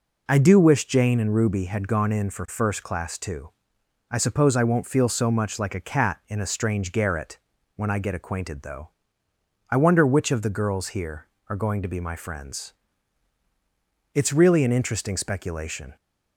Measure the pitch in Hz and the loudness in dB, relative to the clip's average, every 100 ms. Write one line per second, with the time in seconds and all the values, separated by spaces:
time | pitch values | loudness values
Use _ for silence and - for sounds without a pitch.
0 | _ _ - 139 139 202 160 143 - 131 | _ _ 0 4 8 8 8 6 2 2
1 | 123 120 107 110 113 98 90 104 95 110 | 2 2 2 2 2 0 -4 -6 -2 0
2 | 104 107 101 - 90 - 110 98 - 90 | 0 0 -2 -6 -12 -2 -2 -2 -6 -6
3 | 85 - - 78 71 _ _ _ _ _ | -6 -10 -8 -10 -12 _ _ _ _ _
4 | _ 120 123 143 147 123 117 120 - 135 | _ -4 -2 2 2 4 0 0 0 0
5 | 123 - 117 113 107 - 101 95 - 143 | 0 0 0 0 -2 -4 -6 -6 -4 0
6 | 110 - _ 104 98 - 110 104 90 110 | 0 -2 _ -6 -6 -4 -2 -2 -2 -2
7 | 104 82 - - _ _ _ - 107 101 | 0 -2 -6 -18 _ _ _ -8 -4 -4
8 | 101 90 - 95 90 71 76 69 78 _ | -4 -8 -6 -8 -6 -10 -12 -14 -16 _
9 | _ _ _ _ _ _ _ 127 160 175 | _ _ _ _ _ _ _ 0 4 4
10 | 139 143 - 123 104 101 104 95 - 104 | 4 4 2 -2 -2 -2 -2 -4 -6 -6
11 | 80 78 _ _ _ 101 107 104 92 90 | -8 -10 _ _ _ -6 -4 -4 -4 -6
12 | 85 82 - 76 69 - - _ _ _ | -6 -8 -10 -12 -12 -14 -16 _ _ _
13 | _ _ _ _ _ _ _ _ _ _ | _ _ _ _ _ _ _ _ _ _
14 | _ 143 131 143 180 170 127 123 120 107 | _ -2 0 4 6 6 4 0 0 -6
15 | - 92 - 98 92 80 78 - 69 - | -4 -6 -6 -6 -6 -8 -8 -12 -14 -20
16 | _ _ _ | _ _ _